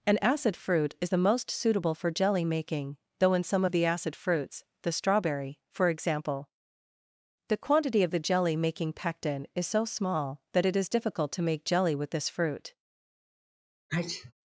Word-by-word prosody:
An 205 0 +6
acid 250 -7 +2
fruit 160 -6 0
is 175 0 -3
the 185 - +2
most 210 +7 +3
suitable 200 -8 +1
for 170 +2 -2
jelly 190 +1 +2
making, 155 -3 -3 0.2
though 185 0 +6
in 180 -1 +2
some 190 +2 +1
of 185 - +2
the 170 -1 +3
acid 165 -2 0
fruits, 165 -7 -2 0.2
the 170 - 0
strawberry, 155 -7 0
for 180 -2 +2
example, 150 -4 -2 1.0
the 215 -2 +1
quantity 280 -9 +3
of 175 - 0
the 175 - +1
jelly 175 0 +2
making 160 0 -1
pectin 155 -5 -4
is 180 -1 -1
so 215 +5 +1
small 155 -11 -3
that 180 0 +3
it 190 0 +2
is 195 -2 +1
difficult 215 - -1
to 175 - -3
make 160 -2 -1
jelly 175 -3 +3
with 145 0 -4
this 155 -3 -1
fruit. 165 -5 -3
175 Hz, 170 wpm, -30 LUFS, 155-190 Hz, 1.0 s, An